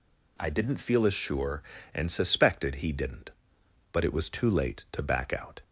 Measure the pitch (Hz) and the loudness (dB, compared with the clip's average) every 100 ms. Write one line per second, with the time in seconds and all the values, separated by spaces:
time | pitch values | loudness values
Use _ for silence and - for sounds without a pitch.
0 | _ _ _ - 80 78 110 123 - 120 | _ _ _ -6 -2 0 -2 -4 2 4
1 | 107 - - 69 69 73 - - - - | 4 2 -2 -2 -2 -4 -10 -20 -10 -4
2 | 80 - 92 - 143 - 69 67 80 67 | 0 2 4 6 4 4 -4 -2 -4 -2
3 | 64 - - - _ _ _ _ _ - | -4 -6 -10 -10 _ _ _ _ _ -2
4 | - - - - 120 90 64 - - - | 0 0 -2 0 2 2 0 -6 -10 -8
5 | 69 64 - - - - _ | -2 -2 -2 -8 -8 -18 _